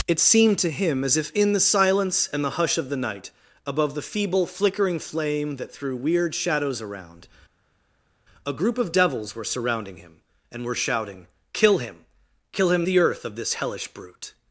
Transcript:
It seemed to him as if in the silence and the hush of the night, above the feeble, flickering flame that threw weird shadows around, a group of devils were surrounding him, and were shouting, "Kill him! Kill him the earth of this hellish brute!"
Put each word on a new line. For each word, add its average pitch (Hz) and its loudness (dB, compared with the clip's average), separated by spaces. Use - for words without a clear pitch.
It 165 0
seemed 220 6
to 165 0
him 139 0
as 139 2
if 156 -2
in 208 2
the 202 0
silence 190 2
and 147 0
the 143 0
hush 165 0
of 143 -4
the 139 -2
night, 107 -6
above 143 0
the 151 -4
feeble, 190 0
flickering 190 0
flame 147 -4
that 120 -10
threw 135 -6
weird 160 0
shadows 143 -2
around, 92 -12
a 143 -2
group 220 0
of 185 -2
devils 139 2
were 113 -10
surrounding 113 -4
him, 82 -20
and 120 -10
were 123 -4
shouting, 101 -4
"Kill 208 6
him! 101 -8
Kill 190 2
him 175 4
the 180 4
earth 143 2
of 104 -6
this 113 -4
hellish 113 -6
brute!" - -16